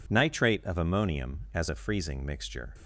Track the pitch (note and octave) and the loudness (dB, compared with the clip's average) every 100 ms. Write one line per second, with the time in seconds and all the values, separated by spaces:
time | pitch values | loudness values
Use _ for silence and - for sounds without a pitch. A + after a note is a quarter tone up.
0 | - G#2 D#3 - A#2+ G2+ - F2 E2 G2 | 2 4 4 4 4 4 0 0 2 2
1 | G#2 D2 B1+ C#2 - E2+ D#2 D2+ - G#2 | 2 0 -4 -6 -6 -2 -2 -4 -2 -2
2 | D#2 C2+ C#2 C#2 - B1+ B1 - | -2 -4 -4 -6 -6 -8 -10 -14